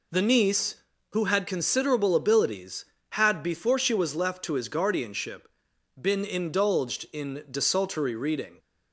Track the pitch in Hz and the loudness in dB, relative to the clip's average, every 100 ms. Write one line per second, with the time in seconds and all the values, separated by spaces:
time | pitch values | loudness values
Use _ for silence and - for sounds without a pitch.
0 | _ 180 208 254 196 202 - - _ _ | _ 0 4 4 4 0 -4 -8 _ _
1 | _ 220 190 202 180 180 - 254 269 240 | _ -2 2 0 0 -4 0 0 2 2
2 | 196 165 160 220 156 98 92 - - _ | 4 2 4 4 4 -4 -10 -14 -16 _
3 | _ - 214 180 151 160 226 262 - 220 | _ 2 2 2 -4 -2 0 2 2 0
4 | 165 147 180 185 - 143 110 151 196 175 | 0 0 -2 -2 -2 -2 -2 -2 0 0
5 | 113 101 120 98 _ _ _ _ _ - | -4 -6 -8 -12 _ _ _ _ _ -6
6 | 170 196 196 180 170 151 208 175 123 - | -2 -2 -2 -4 -2 0 2 2 0 -6
7 | - 151 143 139 - 131 - 185 190 156 | -8 -8 -6 -8 -8 -4 0 0 0 -2
8 | 139 113 143 151 95 87 _ _ _ | -2 -2 -2 -2 -6 -14 _ _ _